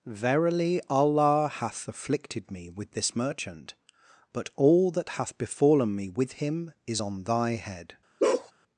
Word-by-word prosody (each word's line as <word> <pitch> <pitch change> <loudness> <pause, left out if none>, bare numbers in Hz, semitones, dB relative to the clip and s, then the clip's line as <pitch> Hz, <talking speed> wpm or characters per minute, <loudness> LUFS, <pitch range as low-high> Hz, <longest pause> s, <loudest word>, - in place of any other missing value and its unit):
Verily 165 - +1
Allah 150 +1 +4
hath - - -6
afflicted - - -6
me 90 -3 -12
with 100 +4 -12
this 110 - -1
merchant: 115 - -5 0.6
but - - -6
all 175 +6 +6
that 175 0 -4
hath - - -5
befallen 145 -7 +3
me 100 -1 -6
with 130 +8 -3
him 160 +2 -5
is 115 -3 -2
on 100 -3 -6
thy 115 +1 0
head. 95 -6 -12
130 Hz, 135 wpm, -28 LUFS, 105-150 Hz, 0.6 s, all